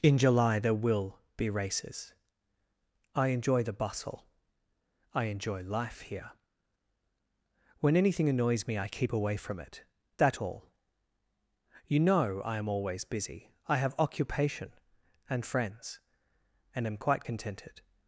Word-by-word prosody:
In 145 Hz, -3 st, +9 dB
July 120 Hz, -4 st, +6 dB
there 110 Hz, +1 st, +3 dB
will 105 Hz, -3 st, 0 dB, 0.2 s
be 110 Hz, 0 st, 0 dB
races. 100 Hz, -2 st, -3 dB, 1.0 s
I 135 Hz, -, +3 dB
enjoy 125 Hz, 0 st, +3 dB
the 115 Hz, -1 st, -3 dB
bustle. -, -, -5 dB, 0.9 s
I 115 Hz, -, +1 dB
enjoy 100 Hz, -2 st, -4 dB
life 110 Hz, +5 st, -4 dB
here. -, -, -10 dB, 1.5 s
When 150 Hz, +1 st, +5 dB
anything 180 Hz, -3 st, +5 dB
annoys 120 Hz, -5 st, +2 dB
me 110 Hz, -3 st, -2 dB
I 95 Hz, -, -3 dB
keep 125 Hz, +2 st, -2 dB
away 105 Hz, -2 st, 0 dB
from -, -, -7 dB
it, -, -, -14 dB, 0.3 s
that -, -, +4 dB
all. -, -, -7 dB, 1.2 s
You 145 Hz, -, +3 dB
know 155 Hz, -, +4 dB
I 115 Hz, +1 st, -3 dB
am 105 Hz, 0 st, -4 dB
always 100 Hz, -3 st, -2 dB
busy. 105 Hz, -5 st, -6 dB, 0.2 s
I 150 Hz, -, +3 dB
have 135 Hz, 0 st, 0 dB
occupation 145 Hz, -1 st, 0 dB, 0.6 s
and 125 Hz, -3 st, -2 dB
friends 115 Hz, -3 st, -3 dB, 0.7 s
and 120 Hz, -3 st, -2 dB
am 105 Hz, -1 st, -5 dB
quite 140 Hz, +5 st, +1 dB
contented." 110 Hz, -4 st, -8 dB
115 Hz, 135 wpm, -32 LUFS, 105-130 Hz, 1.5 s, In